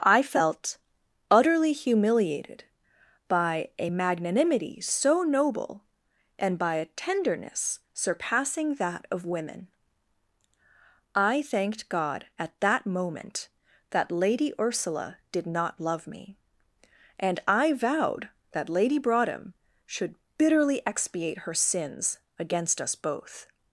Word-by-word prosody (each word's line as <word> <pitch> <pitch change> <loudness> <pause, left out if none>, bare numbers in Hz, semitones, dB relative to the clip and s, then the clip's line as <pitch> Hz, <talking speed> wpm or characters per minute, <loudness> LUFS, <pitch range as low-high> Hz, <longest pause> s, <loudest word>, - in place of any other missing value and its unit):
I 235 +3 +8
felt 160 - 0 0.5
utterly 320 -2 +7
humiliated 225 - +1 0.6
by 170 -3 +1
a 170 - -3
magnanimity 180 - +1
so 305 +5 +3
noble, 280 - 0 0.5
and 190 -2 0
by 170 -2 0
a 160 0 -2
tenderness 365 - -2
surpassing 290 +5 0
that 180 -9 -4
of 175 - -4
women. 170 +2 -7 1.5
I 205 +8 +4
thanked 215 -6 -3
God 160 -5 -3
at 165 0 -7
that 210 +6 +3
moment 180 -5 -5 0.4
that - - 0
Lady 215 - +1
Ursula 215 -9 -2 0.2
did 175 -2 -2
not 170 0 -3
love 165 0 -3
me, 195 0 -15 0.8
and 185 -3 0
I 305 +3 +5
vowed 270 +4 -1 0.2
that - - -4
Lady 220 - +2
Broadhem 235 -5 0 0.3
should - - -5 0.2
bitterly 305 -3 +4
expiate 165 -5 -2
her 170 - -8
sins 165 -3 +1 0.2
against 170 0 0
us - - -1
both. - - -7
200 Hz, 110 wpm, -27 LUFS, 170-275 Hz, 1.5 s, I